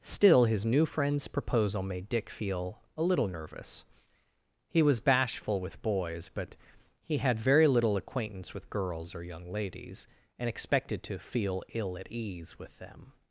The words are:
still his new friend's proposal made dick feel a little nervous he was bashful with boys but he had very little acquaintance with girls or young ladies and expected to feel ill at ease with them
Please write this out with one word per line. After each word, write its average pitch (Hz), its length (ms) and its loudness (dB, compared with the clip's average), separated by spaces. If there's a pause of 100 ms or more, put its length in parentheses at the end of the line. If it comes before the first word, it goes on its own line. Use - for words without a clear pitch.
still 151 420 6
his 110 200 0
new 131 200 4
friend's 143 420 0
proposal 104 560 0
made 92 260 -4
dick 117 200 -2
feel 92 520 -4 (160)
a 156 60 -2
little 165 240 2
nervous 80 580 -6 (800)
he 165 140 2
was 143 180 4
bashful 127 600 0
with 90 220 -6
boys 87 520 -2
but - 240 -6 (460)
he 151 140 -2
had 120 200 0
very 135 300 6
little 113 300 4
acquaintance 101 560 -6
with - 160 -10
girls 87 440 -2
or 85 100 -8
young 87 280 -10
ladies 92 560 -6 (320)
and 120 100 0
expected - 540 -2
to 95 160 -6
feel 95 420 -2 (120)
ill 95 240 -4
at 95 140 -12
ease 95 460 -6
with - 220 -14
them 87 340 -16 (160)